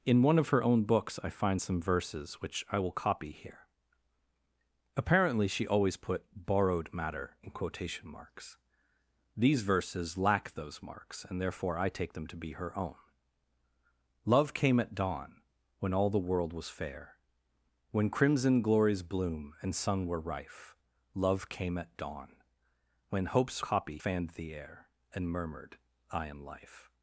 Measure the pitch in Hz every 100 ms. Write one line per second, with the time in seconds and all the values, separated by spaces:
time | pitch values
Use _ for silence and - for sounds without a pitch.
0 | - 123 135 165 139 131 120 120 104 113
1 | - - - - 101 92 - 90 85 90
2 | - 80 71 - - - - 101 92 -
3 | 104 95 76 - - - _ _ _ _
4 | _ _ _ _ _ _ _ _ _ -
5 | - 180 180 117 98 - 107 104 98 -
6 | - 90 _ 98 87 98 95 87 78 87
7 | 78 76 65 _ 98 - 90 - 87 -
8 | 78 73 - - - - _ _ _ _
9 | _ _ _ - 123 139 101 95 - 95
10 | 85 90 98 101 - - 76 - 76 -
11 | - - - 90 92 - 92 82 95 -
12 | 87 - 76 85 82 80 87 98 87 -
13 | _ _ _ _ _ _ _ _ _ _
14 | _ _ 104 123 151 - 143 123 110 101
15 | 95 76 71 - _ _ _ _ 98 95
16 | 101 104 90 90 82 82 - - 76 69
17 | 73 _ _ _ _ _ _ _ _ 107
18 | 104 - 143 147 131 127 107 110 107 98
19 | 87 95 90 78 73 - 95 - - 98
20 | 87 85 80 73 - - - _ _ _
21 | _ 98 92 95 - - 90 87 82 -
22 | 73 73 67 _ _ _ _ _ _ _
23 | _ 98 92 123 127 - - 101 - 76
24 | 104 92 82 - 80 76 71 76 - _
25 | _ 98 87 87 82 71 65 - _ _
26 | _ 82 76 71 69 76 - - - _